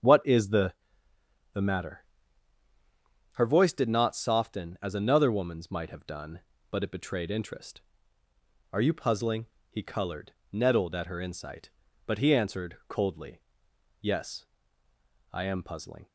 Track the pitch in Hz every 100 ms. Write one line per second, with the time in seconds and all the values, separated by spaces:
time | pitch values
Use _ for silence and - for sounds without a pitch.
0 | 117 147 147 120 98 107 92 _ _ _
1 | _ _ _ _ _ 101 98 95 85 -
2 | _ _ _ _ _ _ _ _ _ _
3 | _ _ _ - 117 160 185 - 120 117
4 | 117 - - 113 113 98 85 - 101 101
5 | 107 147 139 104 87 82 82 90 82 80
6 | - 73 78 82 _ _ _ 101 95 90
7 | - 92 85 107 107 - - - _ _
8 | _ _ _ _ _ _ _ 98 131 165
9 | 127 104 113 110 113 _ _ 113 - -
10 | 92 78 - _ _ 101 127 120 87 87
11 | 85 87 90 87 69 - - _ _ _
12 | - 104 143 139 104 95 90 - _ -
13 | 98 78 69 - _ _ _ _ _ _
14 | 104 92 - - _ _ _ _ _ _
15 | _ _ _ - 92 95 - 80 - 78
16 | 85